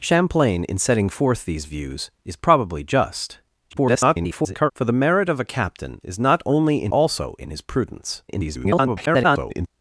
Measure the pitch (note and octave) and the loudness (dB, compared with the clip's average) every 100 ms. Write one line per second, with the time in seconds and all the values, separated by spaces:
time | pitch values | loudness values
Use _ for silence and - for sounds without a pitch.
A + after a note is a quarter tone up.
0 | - E3+ F3+ E3 C3 F2 E2+ G2 - A#2 | 4 2 4 2 2 2 -2 -2 0 2
1 | G2 - C3+ A#2 - D#2 D2 D2+ C#2 C2+ | 2 0 0 0 -4 -8 -6 -8 -8 -10
2 | - _ - E2+ - D#3 G2 D#2 C#2+ C3 | -12 _ -14 -4 2 4 2 -6 0 0
3 | - - - - _ _ _ - C3 A#2+ | 0 -6 -12 -14 _ _ _ -2 0 4
4 | B2+ D#3+ E2+ - D#3 - D3+ - A#2 B2 | 4 2 -2 -2 -4 0 -2 0 0 2
5 | C#3+ F#3 F3+ C#3 B2 - F#2+ - C#2 A#1 | 2 2 0 -2 -4 -4 -4 -6 -12 -12
6 | - F#2 C3 E3+ - D3+ D#3 D3 G#2 B2+ | -12 -2 2 2 2 2 2 2 0 2
7 | D#3 - C2 - C2+ D#2 - C3+ A2 - | 0 -2 -6 -8 -12 -12 -4 -4 -4 -8
8 | - - - - D#2+ D2+ - - C3+ G2+ | -12 -12 -8 -6 -4 -2 0 2 0 0
9 | - E3+ F3 C#3+ - - - _ | 2 4 4 4 -2 -6 -8 _